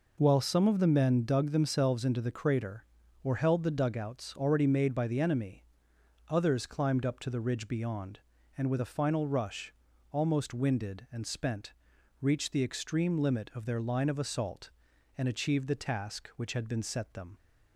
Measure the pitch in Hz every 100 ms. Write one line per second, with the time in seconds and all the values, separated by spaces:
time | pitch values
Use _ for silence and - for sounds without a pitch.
0 | _ - 147 139 - 175 208 196 180 143
1 | 131 123 117 135 147 156 151 - 135 123
2 | 127 120 117 - 156 135 104 107 _ _
3 | _ _ 135 123 160 170 165 143 127 113
4 | 107 127 - - 139 151 143 135 139 127
5 | 120 123 170 139 98 - _ _ _ _
6 | _ _ - 160 170 127 - - 139 131
7 | 123 - - 120 117 123 107 117 117 107
8 | 95 101 _ _ _ - 135 131 123 -
9 | 147 160 151 135 101 - - _ _ _
10 | _ 143 160 151 - 120 139 131 104 98
11 | - 117 113 - 139 104 - _ _ _
12 | _ _ 131 151 - 143 123 - - 160
13 | 175 165 143 120 104 123 113 117 113 123
14 | 139 143 135 - 101 - - _ _ _
15 | _ - 127 117 - 143 135 143 - 110
16 | 107 - - - 117 123 110 113 104 123
17 | 107 - 90 101 _ _ _